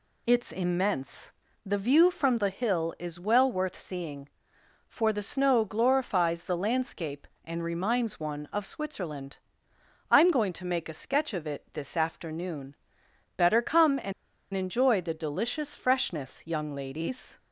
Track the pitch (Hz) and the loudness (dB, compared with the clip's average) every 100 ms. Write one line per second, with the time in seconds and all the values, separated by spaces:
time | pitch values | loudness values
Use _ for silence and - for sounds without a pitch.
0 | _ _ - 240 - - 180 175 196 151 | _ _ 2 2 2 -4 0 2 0 0
1 | 139 - - _ _ _ 190 202 202 294 | -6 -14 -18 _ _ _ -4 -2 4 6
2 | 359 - 269 233 202 - 233 175 165 - | 6 4 0 2 0 0 0 0 0 -4
3 | 175 170 185 240 262 190 185 - - 180 | -8 -6 2 4 4 2 -2 -4 -8 -4
4 | 165 143 139 _ _ _ _ _ _ - | -4 -8 -12 _ _ _ _ _ _ 0
5 | 220 208 202 - 277 247 208 208 247 262 | 0 0 -4 0 4 4 2 2 2 2
6 | 254 190 170 170 - 175 202 254 247 - | 2 0 2 0 -2 -2 0 0 -2 -4
7 | 160 143 - _ - 170 170 170 190 247 | -6 -6 -14 _ -6 -4 -2 -2 0 0
8 | 233 - 151 147 147 208 196 - 302 - | -2 -4 -6 -4 -4 -6 -6 -6 -6 -4
9 | 170 143 139 - _ _ _ _ _ _ | -6 -6 -8 -14 _ _ _ _ _ _
10 | _ 269 359 285 202 175 180 175 165 156 | _ 4 6 4 0 -2 -2 -2 -4 -10
11 | - 277 311 190 151 143 _ 160 139 170 | -2 -2 0 -4 -4 -6 _ -10 -4 -2
12 | 160 - 165 160 180 151 135 - _ _ | -2 -2 -8 -4 -4 -6 -8 -14 _ _
13 | _ _ _ - 175 226 233 330 320 277 | _ _ _ 0 2 2 2 4 4 2
14 | 196 - _ _ _ 196 185 233 262 208 | -4 -10 _ _ _ -4 -2 2 4 4
15 | 170 156 151 147 233 - 294 - 254 262 | 0 -4 -4 -2 -2 -2 -6 -4 0 0
16 | - 156 131 - - 160 151 139 135 147 | 0 -4 -6 -12 -4 -2 -2 -4 -6 -4
17 | 165 254 - - _ | -4 -4 -10 -20 _